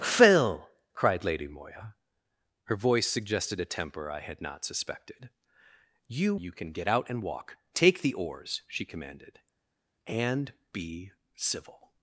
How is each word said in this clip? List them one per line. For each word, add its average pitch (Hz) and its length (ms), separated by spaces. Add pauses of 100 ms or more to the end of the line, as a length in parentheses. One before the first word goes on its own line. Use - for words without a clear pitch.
"Phil!" 160 680 (240)
cried 95 300
Lady 80 240
Moya. 73 480 (680)
Her 110 100
voice 117 320
suggested 104 520
a 87 60
temper 76 460
I 76 80
had - 220
not 76 240
suspected. - 640 (800)
"You 120 280
you 90 160
can 82 200
get 85 160
out 117 220
and 123 140
walk! 76 340 (180)
Take 180 260
the 135 120
oars," 76 540
she - 180
commanded, - 560 (640)
"and 123 480 (180)
be 87 400 (240)
civil!" - 560 (100)